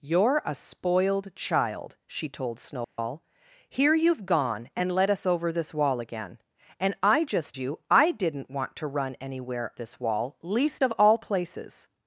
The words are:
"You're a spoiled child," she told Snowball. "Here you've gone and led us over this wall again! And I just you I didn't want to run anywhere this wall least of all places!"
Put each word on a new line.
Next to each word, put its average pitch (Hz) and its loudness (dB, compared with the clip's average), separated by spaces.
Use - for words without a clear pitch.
"You're 190 2
a 147 -4
spoiled 190 0
child," 117 -2
she - -6
told 123 -6
Snowball. 123 -6
"Here 285 2
you've 320 2
gone 127 0
and 180 0
led 190 2
us 190 0
over 170 0
this 160 -4
wall 143 2
again! 113 -8
And 190 0
I 233 4
just 202 -2
you 131 -6
I 254 6
didn't 156 -4
want 135 -6
to 156 -6
run 135 -2
anywhere 127 -6
this - -10
wall 113 -2
least 254 0
of 254 2
all 214 6
places!" - -4